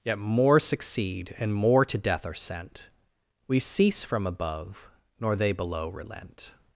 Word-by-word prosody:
Yet 110 Hz, -3 st, -3 dB
more 125 Hz, +8 st, +3 dB
succeed, 100 Hz, -, +1 dB
and 110 Hz, -5 st, -4 dB
more 120 Hz, +6 st, +4 dB
to -, -, -4 dB
death 100 Hz, -, -3 dB
are -, -, -9 dB
sent; -, -, -6 dB, 0.6 s
We 130 Hz, 0 st, +1 dB
cease 195 Hz, -, +4 dB
from 100 Hz, -, -5 dB
above, 85 Hz, +1 st, -9 dB, 0.3 s
nor 110 Hz, -2 st, -2 dB
they 105 Hz, 0 st, 0 dB
below 85 Hz, -4 st, -7 dB
relent. -, -, -16 dB
105 Hz, 150 wpm, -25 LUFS, 95-130 Hz, 0.6 s, more